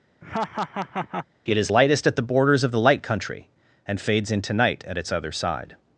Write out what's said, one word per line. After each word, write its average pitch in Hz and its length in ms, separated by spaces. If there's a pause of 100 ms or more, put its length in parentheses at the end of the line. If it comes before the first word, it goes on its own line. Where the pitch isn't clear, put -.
(1500)
It 107 100
is 101 140
lightest 131 380
at 147 100
the 135 60
borders 131 420
of 123 80
the 120 80
Light 120 220
Country, - 460 (380)
and 101 140
fades 107 320
into 104 220
night 107 340
at 87 80
its 85 160
other 80 180
side. 76 460 (220)